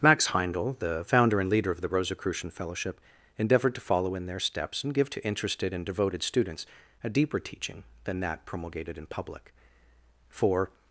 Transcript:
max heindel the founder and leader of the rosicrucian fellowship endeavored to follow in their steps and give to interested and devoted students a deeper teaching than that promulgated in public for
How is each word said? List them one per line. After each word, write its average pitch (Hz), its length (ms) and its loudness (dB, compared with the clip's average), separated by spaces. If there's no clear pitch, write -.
max 151 260 6
heindel 90 500 -2
the 82 260 -2
founder 117 340 6
and 95 80 2
leader 98 220 2
of 85 120 -2
the 90 60 -2
rosicrucian 90 640 -2
fellowship 87 500 -6
endeavored 120 380 4
to - 60 -12
follow 92 340 2
in 90 100 -6
their 90 140 -6
steps - 440 -4
and 139 120 -4
give 139 160 2
to - 140 -8
interested 101 500 -2
and 90 120 -4
devoted 92 380 0
students 95 420 0
a 117 60 -4
deeper 131 320 0
teaching - 420 -12
than 92 160 -4
that 82 240 -4
promulgated 82 520 -8
in 78 100 -12
public - 460 -10
for 95 400 2